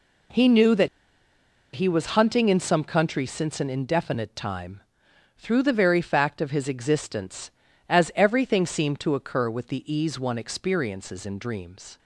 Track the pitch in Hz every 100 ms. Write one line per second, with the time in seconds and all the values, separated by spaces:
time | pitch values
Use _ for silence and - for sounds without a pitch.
0 | _ _ _ 220 254 226 226 208 160 _
1 | _ _ _ _ _ _ _ - 185 165
2 | - - 220 240 220 185 - 165 147 165
3 | 160 151 131 - 156 - 139 131 127 165
4 | - 123 107 - 107 92 87 101 _ _
5 | _ _ _ _ - 240 277 220 180 175
6 | - 147 147 - 147 147 135 127 120 151
7 | - 107 95 - - _ _ _ - 175
8 | 165 - 202 247 262 196 175 - 147 143
9 | 170 139 - 135 117 117 - 135 - 151
10 | 156 131 127 117 - - 185 185 117 95
11 | - 90 101 98 120 107 87 95 - -